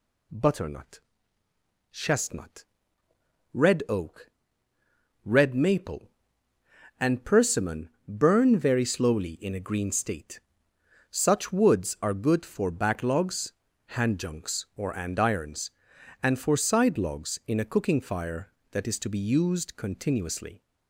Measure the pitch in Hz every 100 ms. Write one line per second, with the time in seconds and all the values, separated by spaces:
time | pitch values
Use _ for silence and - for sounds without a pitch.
0 | _ _ _ 104 147 - 80 71 - -
1 | _ _ _ _ _ _ _ _ _ -
2 | - 143 - - - - _ _ _ _
3 | _ _ _ _ _ 117 165 175 - 101
4 | 80 - - _ _ _ _ _ _ _
5 | _ _ 101 123 143 127 170 196 - 76
6 | - _ _ _ _ _ _ _ - _
7 | 127 123 - 214 240 - 90 80 80 _
8 | - 104 147 208 254 214 139 127 127 -
9 | 123 113 87 82 98 95 95 104 101 -
10 | - 85 - - _ _ _ _ _ _
11 | _ - - 202 - 185 214 104 87 -
12 | 107 98 127 160 - - 95 87 104 110
13 | 123 139 185 - - _ _ _ _ 123
14 | 117 95 90 80 - - - - 98 90
15 | 90 90 113 98 76 76 - _ _ -
16 | - - 131 131 - 147 - 220 247 143
17 | 85 73 80 - - 110 107 214 196 143
18 | - 90 85 82 98 _ _ 101 113 104
19 | 107 101 101 139 175 180 - - 104 92
20 | - 127 82 - 71 98 _ _